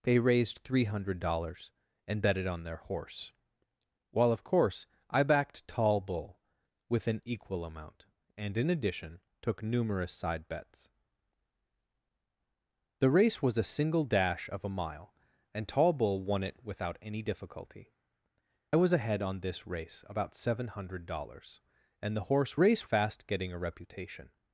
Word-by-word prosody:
They 125 -1 +6
raised 120 -2 +4
three 130 -2 +2
hundred 100 -3 -3
dollars 85 0 -3 0.4
and 105 +2 -2
bet 100 -2 +4
it 95 0 -2
on 85 -2 -4
their 80 -1 -9
horse, - - -7 0.8
while 120 +1 +5
of 115 - -1
course, - - +2 0.2
I 135 +3 +5
backed 145 -1 +2
Tall 105 -3 +3
Bull 90 -3 -7 0.5
with 120 -1 0
an 110 -1 0
equal 95 -7 -5
amount, 80 -1 -15 0.3
and 105 0 -6
in 125 +8 +2
addition 90 - -2 0.2
took - - -2
numerous 110 -5 -1
side 80 -2 -4
bets. - - -11 2.1
The 130 - +6
race 210 +6 +6
was 125 -5 +2
a 110 -5 +1
single 160 +2 +2
dash 95 -8 +2
of 100 0 -7
a 100 -1 -4
mile, 80 -4 -7 0.4
and 105 0 -5
Tall 160 - +5
Bull 105 -9 +1
won 100 0 0
it 95 - -5
without 90 -5 -6
any 110 0 -6
difficulty. 105 -2 -9 0.8
was 180 +2 +6
ahead 115 - +2
on 95 -1 -3
this 95 0 -6
race 85 -2 -8
about - - -4
seven 120 +1 -2
hundred 95 -4 -9
dollars, - - -9 0.4
and 105 +1 -2
the 100 - -3
horse 140 +3 +2
race 210 +7 +6
fast 105 -1 0
getting 95 -3 -2
a 85 - -8
reputation. 85 -1 -9
105 Hz, 155 wpm, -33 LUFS, 90-120 Hz, 2.1 s, They